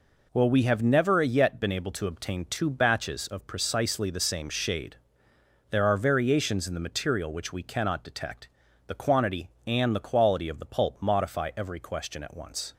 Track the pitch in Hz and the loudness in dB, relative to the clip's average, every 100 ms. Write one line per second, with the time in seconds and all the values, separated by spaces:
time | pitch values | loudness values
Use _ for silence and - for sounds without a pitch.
0 | _ _ _ 123 123 131 123 113 117 143 | _ _ _ 2 4 4 4 2 4 4
1 | 170 185 147 127 131 - 104 92 90 - | 4 2 4 4 2 2 -2 -2 -4 -4
2 | 98 82 - 92 85 - 165 127 123 113 | -6 -4 -6 -6 -6 -2 -2 2 2 4
3 | - 64 - 95 - 98 - 117 117 - | -2 -8 -8 -10 -10 -4 -2 0 0 0
4 | 98 87 - 87 76 - - 85 60 - | -2 -2 -2 -2 -6 -4 -2 -4 -6 -16
5 | _ _ _ _ _ _ _ 104 101 101 | _ _ _ _ _ _ _ 2 4 4
6 | 131 135 123 147 - 101 87 87 85 - | 4 2 4 2 2 -2 -2 -6 -4 -4
7 | 156 113 80 80 - 92 - 123 104 82 | 0 0 -2 -6 -8 -10 -6 -2 -2 -2
8 | - - - - - _ _ _ - 92 | -6 -10 -10 -10 -20 _ _ _ -14 -6
9 | - 135 110 90 82 _ - 120 123 104 | 2 2 2 -2 -10 _ -4 0 2 0
10 | - 120 110 90 82 76 - - 95 - | 0 4 4 4 -4 -8 -6 -2 -2 0
11 | 98 101 95 - 80 - 95 85 - 82 | 0 0 0 -4 -6 -6 -8 -8 -8 -8
12 | - 78 73 82 73 - - | -8 -12 -12 -14 -12 -10 -10